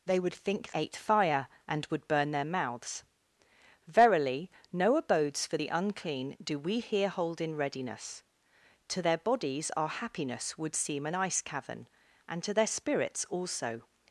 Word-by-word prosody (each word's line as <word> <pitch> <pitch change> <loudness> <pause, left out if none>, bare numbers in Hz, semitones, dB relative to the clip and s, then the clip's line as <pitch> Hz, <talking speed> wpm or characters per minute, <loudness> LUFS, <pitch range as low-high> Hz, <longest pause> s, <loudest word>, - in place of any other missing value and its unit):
They 185 -1 +3
would 180 -1 -1
think 210 +6 -4
ate 155 0 -2
fire 165 - +4 0.2
and 150 -1 -2
would 155 -3 -4
burn 150 -1 +3
their 145 -1 0
mouths!" 150 -8 -3 0.8
Verily, 160 - +6 0.2
no 190 +9 +5
abodes 150 - +2
for 160 - -2
the 150 -3 -2
unclean 165 -7 -3
do 150 -2 -3
we 190 +11 -1
here 205 -3 +1
hold 170 -3 -3
in 160 -1 -3
readiness! 130 -3 -5 0.7
To 185 - -2
their 165 -1 +4
bodies 160 - -1
our 155 0 +1
happiness 155 - -5
would 155 -1 -4
seem 145 -1 0
an 155 - -3
ice 185 -2 +2
cavern, - - -8 0.4
and 165 0 -6
to 205 - -1
their 220 +1 +5
spirits 285 +6 0
also 135 -11 -4
165 Hz, 155 wpm, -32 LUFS, 145-190 Hz, 0.8 s, Verily